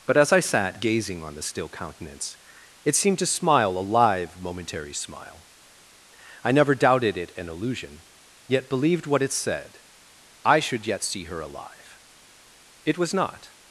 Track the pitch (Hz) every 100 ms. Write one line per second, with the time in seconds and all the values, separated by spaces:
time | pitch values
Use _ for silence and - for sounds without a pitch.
0 | - 143 147 185 - 117 95 87 113 113
1 | 101 87 78 73 - - 80 - 82 73
2 | 80 69 - - - - - - 151 143
3 | 202 190 180 - 170 143 104 92 98 113
4 | 117 92 85 87 90 90 85 87 73 71
5 | - 73 - - - - - - - -
6 | - - - - 117 139 143 135 135 127
7 | 113 92 85 - 87 85 117 123 71 73
8 | - - - - - 131 131 131 151 170
9 | 151 143 135 - - 76 71 - - -
10 | - - - - 117 156 - 120 107 95
11 | - 101 85 85 76 69 - - - -
12 | - - - - - - - - - 160
13 | 170 190 151 - - - -